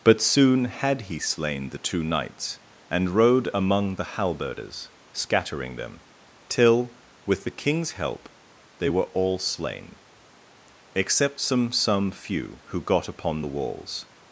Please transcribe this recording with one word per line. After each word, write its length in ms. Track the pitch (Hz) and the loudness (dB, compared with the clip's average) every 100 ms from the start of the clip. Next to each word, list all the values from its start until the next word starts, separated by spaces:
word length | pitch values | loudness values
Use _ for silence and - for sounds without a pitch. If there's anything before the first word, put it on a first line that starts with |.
But 180 | 113 113 | 8 6
soon 440 | - 139 135 131 | 4 6 6 6
had 360 | 123 - 139 139 | 2 -2 -2 -2
he 160 | 98 80 | -4 -6
slain 500 | - - 76 69 67 | -6 -4 -2 -4 -6
the 80 | 69 | -8
two 260 | - 90 | -4 -4
knights, 540 | 78 80 60 - - - - - - | 0 -2 -4 -8 -10 -10 -18 -20 -4
and 220 | 90 90 | -2 0
rode 380 | 98 117 127 - | 4 6 4 2
among 440 | 98 95 98 101 95 | 0 2 2 0 -4
the 200 | 92 - | -6 -2
halberders, 720 | 95 76 69 58 52 - - - - | -2 -2 -6 -6 -12 -14 -18 -20 -14
scattering 640 | - - 101 - 76 64 | -10 0 0 0 -8 -8
them, 260 | 60 58 50 - - - - - | -8 -10 -12 -20 -20 -20 -20 -6
till, 440 | - 120 117 123 - - - | 4 6 6 0 -12 -20 -12
with 180 | - 95 | -2 -2
the 80 | - | -2
king's 400 | - 143 160 160 | -4 -2 0 -4
help, 360 | - 73 58 - - - - - - | -4 -6 -6 -14 -20 -20 -20 -20 -4
they 100 | 85 | 0
were 220 | 87 - | 0 0
all 240 | 95 92 92 | 0 0 0
slain, 600 | - - 73 50 - - _ - - - - - - - - | -4 -4 -6 -8 -14 -20 _ -20 -20 -20 -20 -20 -20 -20 -4
except 480 | 95 95 - 143 143 | -2 0 2 0 0
some 320 | - 123 120 | 0 2 2
some 400 | - - 101 98 | 0 2 2 0
few 480 | 92 - 87 52 - | -4 -4 -4 -4 -12
who 180 | - 90 | -8 -6
got 240 | - 92 85 | 2 0 0
upon 360 | - 85 78 | -6 -4 -4
the 80 | 73 | -4
walls. 580 | 69 64 50 - - - - - | -4 -4 -6 -10 -12 -14 -20 -20